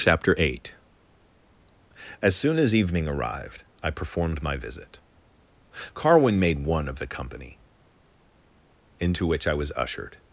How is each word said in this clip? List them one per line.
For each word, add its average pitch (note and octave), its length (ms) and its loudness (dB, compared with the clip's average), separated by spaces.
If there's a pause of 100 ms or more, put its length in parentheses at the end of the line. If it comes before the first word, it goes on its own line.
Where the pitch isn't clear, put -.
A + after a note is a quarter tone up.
Chapter E2+ 340 4
eight C2+ 380 -2 (1500)
As G2+ 140 4
soon D#3+ 200 2
as C#3 160 4
evening F2 360 2
arrived, B1 560 -6 (180)
I D#2 80 -2
performed D#2+ 500 -4
my C#2+ 160 -4
visit. - 440 -14 (960)
Carwin C#3+ 440 6
made D#2 280 2
one D#2 200 0
of C2 120 -10
the C2 80 -8
company, B1 520 -14 (1400)
into F2 260 0
which D#2+ 180 -2
I D#2+ 80 2
was D2 200 -2
ushered. - 460 -8 (140)